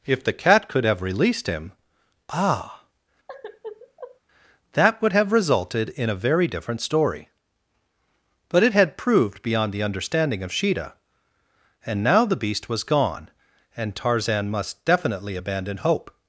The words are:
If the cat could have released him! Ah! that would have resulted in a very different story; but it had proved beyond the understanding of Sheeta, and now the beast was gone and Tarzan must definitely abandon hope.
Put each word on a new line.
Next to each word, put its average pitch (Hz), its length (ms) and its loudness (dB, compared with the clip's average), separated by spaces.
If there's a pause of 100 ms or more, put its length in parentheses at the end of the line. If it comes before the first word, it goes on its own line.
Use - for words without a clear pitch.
If 131 180 0
the 127 100 0
cat 202 360 4
could 127 160 0
have 104 180 2
released 113 440 0
him! 82 260 -4 (580)
Ah! 160 480 -2 (2000)
that 208 280 2
would 220 120 2
have 202 180 2
resulted 120 600 2
in 117 180 -2
a 104 60 0
very 147 320 0
different 110 340 -6
story; 139 480 0 (1200)
but 175 120 4
it 226 120 2
had 196 240 4
proved 151 440 2
beyond 110 300 0
the 101 120 -2
understanding 104 600 -2
of 92 80 -8
Sheeta, 175 440 -2 (920)
and 104 180 -2
now 180 220 4
the 196 100 0
beast 107 320 -4
was 113 160 -4
gone 90 460 0 (480)
and 107 180 -6
Tarzan 107 560 -2
must - 320 -6
definitely 101 540 -2
abandon 95 420 -4
hope. - 320 -2 (200)